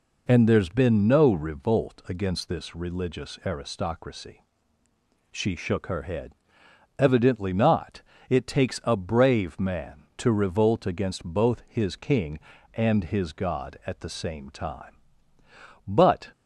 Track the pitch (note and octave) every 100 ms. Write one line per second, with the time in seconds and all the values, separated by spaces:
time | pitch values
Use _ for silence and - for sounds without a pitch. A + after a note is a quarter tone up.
0 | _ _ - B2 A2+ A2 F2 - B2+ A2
1 | G2+ D3 D3 F2+ D#2 D2 A2+ A2 - -
2 | - F2+ F#2+ F2 - E2+ - F2 F2 F2+
3 | F2 F#2+ C#2+ - G2 D2+ - - F#2 E2
4 | - - - - _ _ _ _ _ _
5 | _ _ _ - G#2 F2 - G2 - F2
6 | D2+ E2 B1+ _ _ _ - _ _ -
7 | C3+ B2+ B2 A#2+ F#2+ F#2 C#3+ D3+ - -
8 | _ _ _ B2+ - D3 C3 - - A2+
9 | F2+ A2+ C3 A#2 F2+ - F#2+ F2 C#2 -
10 | _ - B2 G#2 G2+ F#2 A2 A2+ G2+ F2
11 | F#2+ - F2 E2+ A#2 A#2+ - - G2 -
12 | - C#3 D2+ D#2 - - _ - A2+ A2
13 | D#2 G#2+ F2 - F#2 D2 C2+ - - -
14 | E2+ - F2+ D#2+ C#2 - E2+ C#2 - _
15 | _ _ _ _ _ - - - - G#2
16 | F3 D#2+ - _